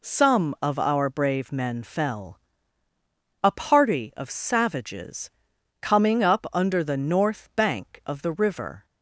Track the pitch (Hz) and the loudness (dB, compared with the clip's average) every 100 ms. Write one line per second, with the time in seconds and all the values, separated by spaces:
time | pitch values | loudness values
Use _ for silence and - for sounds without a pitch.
0 | - - 277 240 156 - 147 139 143 143 | -10 2 4 4 0 -2 -2 0 0 2
1 | 139 147 139 135 127 135 127 117 113 - | 0 0 0 0 -4 -4 -2 -4 -6 -4
2 | 147 110 92 - _ _ _ _ _ _ | -4 -4 -12 -18 _ _ _ _ _ _
3 | _ _ _ _ 196 - - 294 262 147 | _ _ _ _ 0 0 4 4 6 0
4 | 107 - 135 - - 233 233 139 113 98 | -4 -12 -12 -10 -2 0 0 -4 -8 -10
5 | - - - _ _ _ _ _ - 208 | -12 -14 -16 _ _ _ _ _ 2 4
6 | 214 226 185 208 - 175 190 185 147 139 | 4 2 2 2 0 -2 0 0 -2 -2
7 | 143 180 208 214 - - 214 113 - - | 0 2 0 -2 -6 -2 -2 -2 -10 -14
8 | - 143 170 160 208 180 87 98 _ _ | -10 -6 -6 -2 -2 -2 -10 -10 _ _